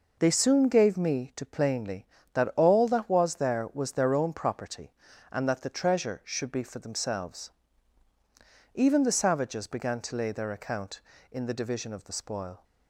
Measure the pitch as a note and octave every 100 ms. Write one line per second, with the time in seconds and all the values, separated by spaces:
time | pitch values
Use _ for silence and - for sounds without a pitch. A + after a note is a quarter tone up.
0 | _ _ E3 - B3+ C#4 C4 A3+ G#3+ F#3
1 | E3+ C3+ B2+ - C#3 - C#3+ B2+ G2+ F#2+
2 | - _ _ - B2+ - E3 G#3 A#3 A#3
3 | A3 F#3 E3+ - C3+ A#2 A2+ C#3 C3+ -
4 | C3 C#3 E3 D#3 B2+ - F#2+ - D2 _
5 | _ - - B2+ C3 C3 C3+ - F3+ F3+
6 | A#2+ F#2+ - - C3 C3+ A#2 B2 A#2 A2
7 | - G#2 F2+ - - _ _ _ _ _
8 | _ _ _ _ _ _ _ - C4+ C#4+
9 | B3+ - G3 D#3 B2+ A2 G2+ B2 B2 A#2+
10 | - A#2+ A2+ G#2+ G#2+ G2+ - A2 F#2+ -
11 | _ - _ C3 A#2+ A#2+ A2+ A#2 A#2 G#2
12 | - - - G#2 F#2 F2+ _ _